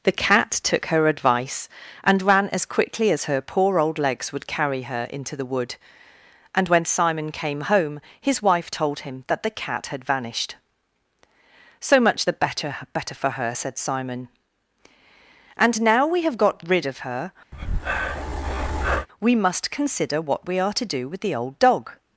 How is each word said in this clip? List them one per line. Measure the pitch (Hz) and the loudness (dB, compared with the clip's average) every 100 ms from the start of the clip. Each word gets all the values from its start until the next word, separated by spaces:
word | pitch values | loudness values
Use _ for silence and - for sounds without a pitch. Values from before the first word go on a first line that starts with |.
The | - | 0
cat | - - 208 233 | 0 4 4 4
took | - - 175 - | -4 0 -2 2
her | 160 156 | 4 4
advice, | 147 135 120 131 - - - - - | 4 2 2 0 -10 -12 -18 -20 -2
and | - 196 | 2 4
ran | 185 196 202 | 6 4 2
as | 180 | -4
quickly | - - - - 220 | -2 0 0 0 2
as | 147 | 2
her | - 139 | 0 -2
poor | - 196 190 185 | 0 2 2 4
old | 156 156 | 2 2
legs | 143 120 - | -2 -2 -6
would | 139 - | -8 -8
carry | - 147 131 | -2 -2 -2
her | 123 123 120 | -4 -6 -6
into | 143 131 | -8 -8
the | 139 | -8
wood, | 127 131 123 - _ - - _ _ _ _ | -4 -4 -4 -8 _ -20 -20 _ _ _ _
and | - 180 | -2 4
when | 170 | 4
Simon | 165 - 170 160 156 | 4 0 0 0 -6
came | - 156 143 | -6 -6 -4
home, | 151 202 151 147 - - | 2 2 2 -6 -16 -6
his | - 262 | -2 2
wife | 208 175 - | 2 2 0
told | - 151 147 | -2 -2 -2
him | 147 131 - | -10 -12 -4
that | 160 | -2
the | 220 | -2
cat | - - 120 - | -8 -6 -6 -6
had | 139 | -8
vanished. | 123 135 117 - - - _ _ _ _ _ _ _ _ _ _ - _ | -2 -2 -2 -6 -8 -10 _ _ _ _ _ _ _ _ _ _ -20 _
'So | - 269 | 4 6
much | 226 - | 6 2
the | - | -2
better | - 143 - 151 131 - | 0 -2 -2 -6 -8 -6
better | 156 - | -6 -6
for | - 139 | -4 -4
her,' | 127 117 | -2 -4
said | 131 135 - | -4 -6 -6
Simon. | - 131 127 123 127 _ _ _ _ _ _ _ _ _ _ _ _ - | -4 -4 -4 -8 -10 _ _ _ _ _ _ _ _ _ _ _ _ 0
'And | 233 220 | 2 4
now | 226 226 294 | 4 4 4
we | 349 | 2
have | 320 226 | 0 2
got | 208 - 165 | 2 2 0
rid | 180 | 0
of | 139 131 | 0 -6
her, | 131 123 180 _ _ - - - - - - - - - - - 73 73 - - - - | -6 -6 -6 _ _ -10 -2 -2 -2 -4 -4 -6 -6 -6 -4 -4 -4 -2 -2 -2 -4 -2
we | 220 240 | 2 4
must | 185 175 - | 2 0 -6
consider | - 285 - 147 151 | -4 -4 -2 -2 -2
what | 156 - - | 0 -2 -2
we | 185 | -2
are | 190 | 0
to | 202 | -2
do | 220 131 127 | -4 -4 -6
with | 185 | -4
the | 208 127 | -4 -2
old | 127 139 | -4 4
dog. | 254 185 113 - _ | 4 4 -2 -20 _